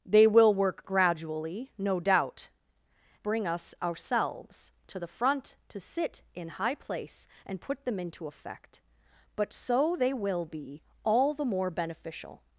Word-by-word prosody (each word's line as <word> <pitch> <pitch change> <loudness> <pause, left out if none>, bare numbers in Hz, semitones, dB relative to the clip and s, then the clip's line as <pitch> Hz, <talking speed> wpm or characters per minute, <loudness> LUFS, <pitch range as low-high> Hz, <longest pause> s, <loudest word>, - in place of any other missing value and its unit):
They 215 +1 +9
will 220 0 +9
work 195 -1 0
gradually, 170 +3 0
no 195 -2 0
doubt, 190 +2 +2 0.7
bring 215 0 -1
us 170 0 0
ourselves 175 - -1 0.2
to 190 - -8
the 170 - -7
front 265 +7 -1
to 200 - -10
sit 325 - -1
in 170 0 -10
high 230 +6 +1
place - - -6 0.2
and 190 -2 -7
put 275 0 -6
them 225 -7 -2
into 170 -2 -7
effect; 145 - -14 0.6
but 210 -1 -1
so 285 +8 +3
they 255 -3 +1
will 195 -8 -2
be 150 -1 -11 0.2
all 255 +7 +4
the 295 -1 -3
more 190 -5 0
beneficial. 165 -1 -7
195 Hz, 150 wpm, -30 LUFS, 170-240 Hz, 0.7 s, They